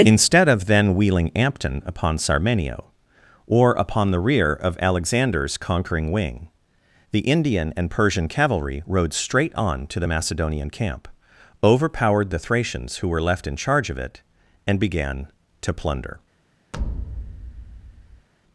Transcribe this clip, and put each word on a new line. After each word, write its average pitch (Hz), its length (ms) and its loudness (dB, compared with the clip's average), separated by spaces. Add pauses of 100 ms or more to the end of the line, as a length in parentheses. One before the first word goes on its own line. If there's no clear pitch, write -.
Instead 151 440 6
of 104 160 2
then 104 300 4
wheeling 92 400 2
ampton 85 500 -2
upon 80 320 -2
Sarmenio, 78 680 -2 (600)
or 120 280 4
upon 101 360 0
the 90 100 2
rear 98 320 2
of 87 300 -2
Alexander's 90 760 0
conquering 85 540 -2
wing, 80 360 -4 (640)
the 107 80 2
Indian 123 580 0
and 87 140 -2
Persian 95 360 0
cavalry 78 600 -2
rode 90 260 0
straight - 400 -2
on 73 340 -2
to - 120 -8
the 85 80 -2
Macedonian 78 680 -2
camp, 80 380 -6 (560)
overpowered 107 680 2
the 85 80 -4
Thracians 117 600 -4
who 92 100 -4
were 82 140 0
left 87 240 0
in 71 100 -6
charge 131 340 -2
of 67 80 -6
it, 65 220 -10 (460)
and 98 120 2
began 73 480 -2 (360)
to - 100 -4
plunder. 69 480 -6 (2250)